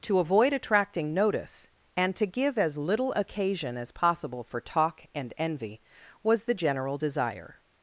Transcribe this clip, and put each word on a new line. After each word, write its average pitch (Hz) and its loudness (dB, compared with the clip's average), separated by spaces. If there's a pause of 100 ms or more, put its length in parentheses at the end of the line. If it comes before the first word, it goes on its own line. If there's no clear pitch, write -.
To 196 0
avoid 196 4
attracting 196 0
notice, 180 -2 (260)
and 185 0
to 214 2
give 247 -2
as 160 0
little 214 0
occasion 190 -2
as 120 -8
possible 139 0
for - -6
talk - 0
and 131 -6
envy, 139 -4 (420)
was 220 4
the 240 2
general 139 0
desire. 139 -2 (240)